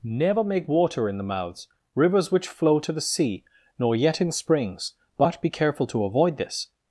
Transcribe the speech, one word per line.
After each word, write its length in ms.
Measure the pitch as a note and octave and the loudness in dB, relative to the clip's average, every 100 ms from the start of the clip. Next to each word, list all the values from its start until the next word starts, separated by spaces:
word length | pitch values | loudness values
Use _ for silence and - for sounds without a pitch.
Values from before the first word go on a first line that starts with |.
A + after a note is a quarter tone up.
Never 400 | A2+ A#2 F3 G#3 | -6 -2 0 0
make 240 | G3+ F#3+ D3 | 0 -2 0
water 400 | D#3 E3+ - G#2+ | 2 2 0 -2
in 120 | G2 | -2
the 100 | G2 | -4
mouths 380 | F#2+ F2 F2 - _ _ | -4 -6 -10 -20 _ _
rivers 380 | B2 E3+ G3 D#3+ | 2 4 4 2
which 160 | F#3 - | 0 -2
flow 320 | - D#3+ D3+ | 0 2 2
to 120 | D3+ | 0
the 140 | D#3 | -6
sea, 380 | - - C3+ F#2+ _ _ _ - | -4 0 0 -2 _ _ _ -2
nor 180 | B2 | 0
yet 240 | A2+ D3+ D#3 | 2 2 2
in 120 | F3 | -2
springs; 640 | - - D#3 G#2+ F2+ - _ _ | -2 0 0 0 -8 -12 _ _
but 240 | - E3+ - | 2 2 2
be 80 | E3 | -4
careful 340 | - D3+ - | 0 -2 0
to 180 | C3 A#2 | -2 -2
avoid 340 | G2+ A2+ F3 C#3+ | -2 2 0 0
this. 320 | - - - _ _ | -6 -8 -12 _ _